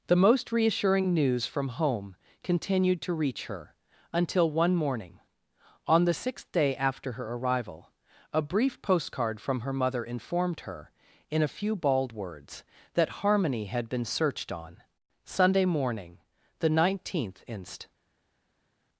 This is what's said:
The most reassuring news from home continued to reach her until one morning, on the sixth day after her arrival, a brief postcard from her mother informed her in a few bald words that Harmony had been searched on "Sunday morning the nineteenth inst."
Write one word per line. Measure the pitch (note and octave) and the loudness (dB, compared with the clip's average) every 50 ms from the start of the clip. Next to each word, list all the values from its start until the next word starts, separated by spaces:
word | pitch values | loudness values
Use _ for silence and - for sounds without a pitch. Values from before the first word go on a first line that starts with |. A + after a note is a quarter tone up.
| _ | _
The | - F3+ | 4 4
most | F3 F#3 G#3 C4 B3 - - | 6 6 6 6 4 2 -2
reassuring | A3+ A#3 A3 A3 A3 - - G3 F#3+ F#3+ F#3 F#3 F3 | 0 2 2 2 2 2 2 2 2 2 2 2 2
news | D#3+ D3 C3 B2 A#2+ A#2 | 4 4 2 2 0 -2
from | - - D3 C#3 C3 | -4 -4 -4 -4 -4
home | A#2+ C3+ E3 C#3+ B2 G#2 G2 G2 F#2 _ _ _ _ _ | -2 0 0 0 0 -2 -6 -10 -14 _ _ _ _ _
continued | - - F3 E3+ - - G3 F#3 F#3 F#3 F#3 E3 | -2 0 0 0 0 0 0 2 4 2 2 0
to | - - F3 | -2 -4 -2
reach | D#3 D#3 C#3 - - - | 0 0 -2 -2 -4 -8
her | - G#2+ F2 D2+ - _ _ _ _ _ _ _ _ | -8 -8 -8 -8 -14 _ _ _ _ _ _ _ _
until | - E3+ F3 - - F#3 E3+ D#3+ | -2 -2 0 2 2 2 2 2
one | D3 D#3+ E3 F3+ F#3 | 2 2 2 4 4
morning, | E3+ D#3 C#3+ C3 A2+ F#2+ F2 F#2+ - _ _ _ _ _ _ _ _ _ - - _ _ | 2 2 0 -2 -4 -6 -10 -16 -20 _ _ _ _ _ _ _ _ _ -20 -20 _ _
on | - D#3 E3+ F3 | 2 4 4 4
the | F3 | 4
sixth | E3 - - B3+ B3+ - - _ | 2 0 -2 -6 -6 -6 -20 _
day | - F3 D3 C#3 C3 | 0 0 2 2 0
after | - C3+ C3+ C3 - - C3 A2+ | 0 0 -2 -2 -2 -8 -8 -8
her | B2 A#2+ A2 A#2+ | -6 -6 -6 -6
arrival, | A#2+ B2 B2+ B2+ B2+ A2+ G2+ D#2+ E2 - _ _ _ _ _ _ - _ _ | -4 -2 0 0 0 -2 -6 -12 -14 -18 _ _ _ _ _ _ -20 _ _
a | - D#3+ | -2 -2
brief | D3+ C#3+ F3+ G#3 B3 C4+ - _ | -2 0 0 2 2 0 -2 _
postcard | - - F#3+ E3+ - - - - A#2+ A2+ A2 G#2 | 0 2 2 2 2 -4 -4 -2 -2 -2 -2 -4
from | - - C3 B2 | -2 -2 -2 -2
her | A2 C#3 C3+ | -2 -4 -2
mother | C3+ C3 B2+ B2 B2 A2 | 0 0 0 0 -2 -4
informed | A#2 A#2+ A#2+ - - F3 F3 F3+ F3+ E3+ - | -4 -8 -8 -6 -4 -2 -2 0 -2 -4 -6
her | - G#2+ F2 D#2 D2+ - _ _ _ _ _ _ _ _ | -8 -10 -10 -10 -14 -18 _ _ _ _ _ _ _ _
in | D3+ D#3 | 0 0
a | D#3 C#3+ - | 0 0 -2
few | - G#3 G#3+ A3 | -4 -2 -2 -2
bald | F3+ - C#3+ C3+ C3 C3 B2 | 0 2 2 2 2 0 -2
words | A2+ G#2+ G2 F2+ D#2+ D2 C#2+ - - - - _ _ - - _ _ | -6 -8 -8 -8 -8 -12 -16 -16 -18 -18 -18 _ _ -20 -20 _ _
that | - E3 - - - - | 0 0 0 -2 -2 2
Harmony | G3+ G#3 G3+ F#3 D3+ B2+ A2 G#2+ | 2 4 4 2 2 0 -2 -4
had | F#2+ A#2+ B2 A#2 | -2 -2 -4 -2
been | A2+ C3 B2 A#2+ | -2 -2 -4 -2
searched | - - - D#3+ D3 - - - - | -4 -2 0 0 0 0 -4 -8 -8
on | F#2+ E2 E2 E2 F2 - - _ _ _ _ _ _ _ _ | -8 -8 -8 -12 -16 -20 -20 _ _ _ _ _ _ _ _
"Sunday | - - - F#3 F#3 F#3+ G3 F#3+ | -10 0 2 2 4 4 4 2
morning | F#3 E3+ D3+ C3+ B2 A2+ G#2+ F2+ E2+ F2 - _ _ _ _ _ _ _ _ | 2 2 2 0 0 -2 -4 -8 -12 -18 -20 _ _ _ _ _ _ _ _
the | - D#3 | 0 2
nineteenth | D#3 D#3+ E3 F#3+ G3 F#3+ _ - - E3 A#2+ F#2+ - - - | 4 4 2 2 0 -4 _ -6 -4 -4 -4 -4 -8 -12 -12
inst." | - A#2 G2 F2+ - - - - _ _ _ _ _ _ _ _ _ _ _ _ _ _ _ _ _ _ _ _ _ _ | -10 -10 -10 -10 -12 -14 -16 -18 _ _ _ _ _ _ _ _ _ _ _ _ _ _ _ _ _ _ _ _ _ _